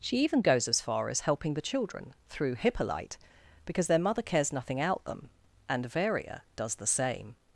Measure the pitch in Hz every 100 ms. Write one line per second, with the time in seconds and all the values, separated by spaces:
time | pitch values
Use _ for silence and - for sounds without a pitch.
0 | - 247 302 285 185 127 117 - - 110
1 | 110 117 - 147 156 147 - 269 220 50
2 | 78 - _ - 139 123 233 - 104 76
3 | - - - - - - - 175 175 165
4 | 185 226 - 165 143 135 - 131 160 -
5 | - - - _ _ _ - 131 123 165
6 | 208 180 - - _ - 113 - 104 -
7 | 131 95 107 123 _